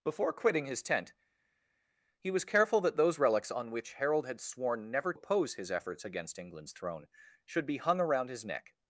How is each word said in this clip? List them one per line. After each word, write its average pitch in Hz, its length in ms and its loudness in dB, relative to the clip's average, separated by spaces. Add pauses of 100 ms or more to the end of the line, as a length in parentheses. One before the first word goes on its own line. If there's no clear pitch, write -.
Before 214 300 0
quitting 160 320 2
his 135 160 -4
tent, 120 320 -2 (1080)
he 190 100 -4
was 185 140 0
careful 214 380 4
that 156 140 2
those 151 220 4
relics 113 320 4
on 117 220 -4
which 117 220 -6
Harold 143 340 0
had 123 120 -8
sworn 117 520 -4
never 143 220 -2
oppose - 420 0
his 92 160 -8
efforts 87 340 -4
against 90 360 -8
England's 87 320 -12
throne 85 340 -8 (380)
should 156 220 -4
be 143 100 -4
hung 170 240 0
around 135 280 2
his 120 160 -10
neck. 80 300 -8 (160)